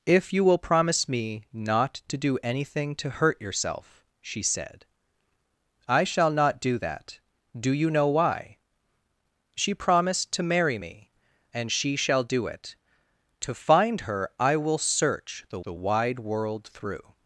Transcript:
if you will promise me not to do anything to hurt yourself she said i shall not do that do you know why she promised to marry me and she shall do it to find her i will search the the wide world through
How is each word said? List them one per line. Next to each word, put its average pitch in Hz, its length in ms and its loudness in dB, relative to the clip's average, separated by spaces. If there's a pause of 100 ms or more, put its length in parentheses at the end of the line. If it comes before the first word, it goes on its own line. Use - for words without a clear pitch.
if 180 280 4
you 190 100 2
will 180 140 6
promise 165 500 0
me 110 360 -4 (100)
not 110 540 0
to 147 100 -4
do 139 240 0
anything 143 540 -4
to - 140 -6
hurt 160 300 0
yourself - 600 -6 (180)
she - 220 -10
said - 440 -6 (1000)
i 135 160 4
shall 170 280 2
not 147 280 2
do 123 200 0
that - 400 -10 (400)
do 120 120 0
you 156 200 0
know 147 160 2
why 151 500 0 (1000)
she - 180 -2
promised 180 600 2
to 180 100 -4
marry 170 360 0
me 101 340 -14 (420)
and 117 200 -4
she 139 240 -2
shall 139 260 2
do 123 240 -2
it - 300 -12 (640)
to - 140 -6
find 185 480 4
her 98 360 -4
i 139 180 4
will 156 220 0
search - 720 -2
the 95 140 -8
the 90 100 -10
wide 110 460 0
world 107 480 -4
through - 460 -10 (120)